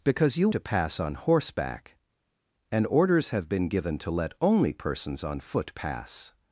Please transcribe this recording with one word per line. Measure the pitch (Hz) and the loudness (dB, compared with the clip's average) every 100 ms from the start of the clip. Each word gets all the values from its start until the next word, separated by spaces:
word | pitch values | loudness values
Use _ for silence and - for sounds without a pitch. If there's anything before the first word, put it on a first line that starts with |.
"Because | - 127 151 | 0 4 2
you | 151 208 | 4 2
to | 175 | 0
pass | - 101 80 - | 0 0 0 -2
on | 78 | -4
horseback, | 71 - 165 - - 65 60 - _ _ _ _ _ _ _ _ | -2 2 2 2 -4 -4 -6 -14 _ _ _ _ _ _ _ _
and | 110 107 | -2 2
orders | 131 185 170 - | 2 4 2 2
have | 110 80 | -4 -2
been | 98 90 | -2 0
given | 95 82 76 | 0 -2 -4
to | - | -2
let | 85 80 - | -2 -4 0
only | 180 220 104 | 2 4 2
persons | - 78 69 - 69 | 0 -4 -4 -6 -6
on | 78 73 | -6 -6
foot | - 127 - | -4 -4 -4
pass." | - 78 62 - - - _ _ | -8 -6 -6 -10 -16 -18 _ _